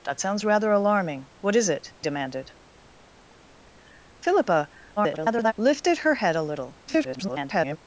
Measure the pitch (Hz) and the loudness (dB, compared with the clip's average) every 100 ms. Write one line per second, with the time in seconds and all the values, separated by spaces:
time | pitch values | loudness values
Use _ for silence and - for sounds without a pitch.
0 | - 143 190 208 208 208 214 208 202 208 | -6 -4 -4 -2 2 2 4 2 4 2
1 | 175 139 135 - 196 214 208 143 - - | 0 -6 -12 -6 0 2 2 -2 -6 -8
2 | 151 143 135 131 135 - - - - - | -6 -4 -6 -8 -12 -20 -20 -20 -20 -20
3 | - - - - - - - - - - | -20 -20 -20 -20 -20 -20 -20 -20 -20 -20
4 | - - - 381 233 165 147 - - - | -20 -6 2 2 4 2 0 -10 -8 -2
5 | 208 - 160 233 220 220 240 294 349 330 | -2 0 -2 0 0 2 2 2 0 2
6 | 311 294 190 160 151 147 127 - - 320 | 2 2 0 0 -2 -6 -8 -14 -2 -2
7 | 269 254 190 143 139 196 151 151 | -2 -6 -6 -6 -2 0 -2 -4